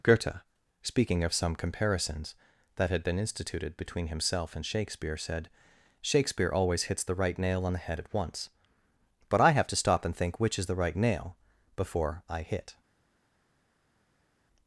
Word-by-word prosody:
Goethe, 115 -1 +5 0.4
speaking 105 -9 +2
of 85 +1 0
some 85 -3 +2
comparisons 85 -3 -1 0.4
that 95 -1 +2
had 90 -3 0
been 90 +1 0
instituted 110 +2 -4
between 85 -1 -5
himself 80 +1 -1
and 80 -1 -6
Shakespeare, 80 -7 -3
said: 80 0 -5 0.5
"Shakespeare 135 - +3
always 90 -1 +3
hits - - -1
the 95 - -2
right 90 -2 0
nail 95 0 0
on 90 - 0
the 90 -3 -5
head - - -4
at - - -12
once; - - -3 0.8
but - - +4
I - - +11
have - - +4
to - - -3
stop - - +4
and 85 - -3
think 90 +2 -3
which 115 -1 +2
is 95 -2 -2
the 90 - -1
right 85 -3 0
nail, 100 -5 +1 0.4
before 80 0 -2
I 80 -1 -4
hit." - - -7
90 Hz, 165 wpm, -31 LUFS, 85-95 Hz, 0.8 s, I